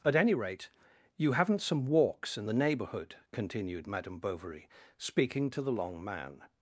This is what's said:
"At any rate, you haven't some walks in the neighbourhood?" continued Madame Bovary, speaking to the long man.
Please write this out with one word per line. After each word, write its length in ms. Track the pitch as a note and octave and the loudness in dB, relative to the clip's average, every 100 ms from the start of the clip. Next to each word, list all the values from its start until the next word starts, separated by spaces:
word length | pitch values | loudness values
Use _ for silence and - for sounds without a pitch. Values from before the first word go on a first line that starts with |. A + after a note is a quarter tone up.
"At 120 | D3+ | 6
any 180 | D3+ A3+ | 6 4
rate, 360 | D#3+ F#2+ F#2+ - _ - _ _ - | 2 0 -6 -12 _ -20 _ _ 0
you 140 | D3+ | 2
haven't 280 | D#3 F3+ G3+ | 4 4 2
some 240 | - D3+ | 0 0
walks 540 | B2+ D#3 A#2 - - - | 4 6 6 2 -8 -6
in 100 | G#2+ | 0
the 80 | |
neighbourhood?" 640 | A#2 D3 C#3+ G2 G#2+ D#2+ - _ | 2 2 0 -4 -6 -8 -16 _
continued 540 | - G2 A2+ F#2+ F2 D#2+ | -6 -4 -4 -4 -6 -6
Madame 340 | G2 F2+ F2+ | -6 -6 -6
Bovary, 480 | G2+ F2+ F2+ D#2 - - - _ | -4 -4 -8 -12 -16 -20 -20 _
speaking 540 | - - C3 C#3 C#3 | -4 0 0 0 -4
to 100 | D3 | -2
the 120 | C3+ | -2
long 320 | A2+ F2+ E2+ | -2 -4 -6
man. 400 | F#2+ F2+ C#2 C#2 - _ | -8 -8 -10 -14 -20 _